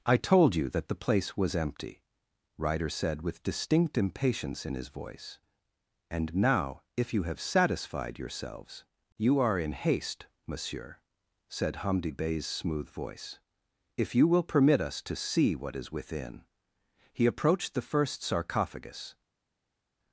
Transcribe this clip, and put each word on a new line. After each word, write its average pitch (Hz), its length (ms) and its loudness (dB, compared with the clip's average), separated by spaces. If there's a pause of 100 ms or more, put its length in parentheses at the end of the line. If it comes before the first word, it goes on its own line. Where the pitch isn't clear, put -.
"I 123 120 6
told 160 380 6
you 73 140 2
that 82 180 -2
the - 140 -6
place 104 360 0
was 92 160 0
empty," 73 480 -4 (560)
Ryder 78 320 -2
said 78 320 -4
with 82 220 -6
distinct 156 560 0
impatience 98 680 -2
in 69 80 -4
his 64 140 -6
voice. - 520 -14 (720)
"And 82 240 -2
now, 95 480 2 (160)
if 123 160 -2
you 101 100 2
have 80 160 -4
satisfied 82 800 0
yourselves" - 680 -10 (340)
"You 123 220 4
are 110 200 2
in 78 140 0
haste, - 520 -2 (220)
monsieur," 71 500 -8 (500)
said 80 300 -4
Hamdi 95 340 0
Bey's 80 360 -2
smooth 76 420 -2
voice. - 500 -10 (560)
"If 113 200 -2
you 135 120 8
will 170 160 4
permit 143 380 6
us 71 220 -4
to - 120 -4
see 123 400 2
what 65 200 -8
is 65 160 -6
within" 73 540 -8 (680)
He 120 140 4
approached 156 480 2
the 131 80 0
first - 400 0
sarcophagus. 85 920 -4 (960)